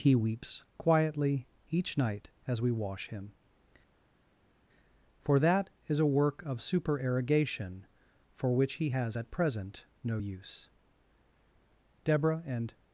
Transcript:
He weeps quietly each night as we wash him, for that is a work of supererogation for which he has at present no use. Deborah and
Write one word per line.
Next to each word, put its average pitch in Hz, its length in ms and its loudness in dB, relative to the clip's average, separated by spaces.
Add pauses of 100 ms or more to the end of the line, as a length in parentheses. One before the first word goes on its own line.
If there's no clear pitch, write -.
He 135 140 6
weeps 110 480 -2 (160)
quietly 147 680 0 (220)
each 175 260 -2
night 110 360 -2 (160)
as 120 120 -2
we 120 120 0
wash 101 380 -6
him, 101 260 -12 (1800)
for 143 180 2
that 175 320 4 (200)
is 147 100 2
a 147 160 2
work 143 280 2
of 131 180 -6
supererogation 131 1200 0 (520)
for 127 160 0
which 135 220 2
he 151 160 -2
has 120 280 -2
at 117 160 -6
present 110 560 -4 (160)
no 113 160 -2
use. 98 540 -8 (1400)
Deborah 160 400 2
and 117 260 -4 (220)